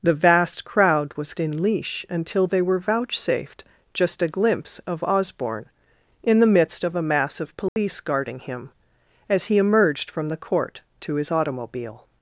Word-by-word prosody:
The 170 -2 +4
vast 170 +2 +4
crowd 155 -8 +3
was 150 0 -7
in 160 0 -2
leash 205 -1 -1
until 175 +3 0
they 185 0 +1
were 185 +1 +2
vouchsafed 230 - -1 0.3
just 180 0 0
a 170 - +3
glimpse 200 +7 -1
of 175 -2 -6
Osborne, 140 - -2 0.6
in 225 0 +4
the 230 - +7
midst 175 -7 +3
of 175 0 -2
a 175 - 0
mass 150 -3 0
of 155 -2 -8
police 200 +1 -3
guarding 135 -4 -3
him, 125 0 -10 0.6
as 195 -3 +2
he 210 -1 +2
emerged 200 -6 +3
from 155 -2 -5
the 160 - -4
court - - -3 0.2
to 150 - -5
his 150 +3 -2
automobile. 125 -7 -4
170 Hz, 165 wpm, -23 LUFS, 150-195 Hz, 0.6 s, the